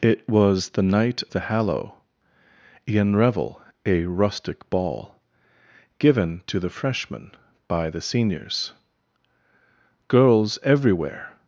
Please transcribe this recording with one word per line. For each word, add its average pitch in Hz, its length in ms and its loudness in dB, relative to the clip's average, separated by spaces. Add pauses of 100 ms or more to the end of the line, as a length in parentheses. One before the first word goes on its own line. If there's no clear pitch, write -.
It 113 260 0
was 101 440 2
the - 100 -2
night 104 500 0
the - 100 -4
Hallow 110 540 -4 (920)
e'en 101 260 2
revel 104 460 0 (240)
a 90 180 2
rustic 90 640 -4
ball 87 460 -4 (840)
given 92 500 2
to 98 120 -4
the 87 100 -4
freshmen - 680 -8 (340)
by 82 240 -2
the 82 100 -8
seniors. - 720 -4 (1300)
Girls 117 560 4
everywhere 113 680 0 (140)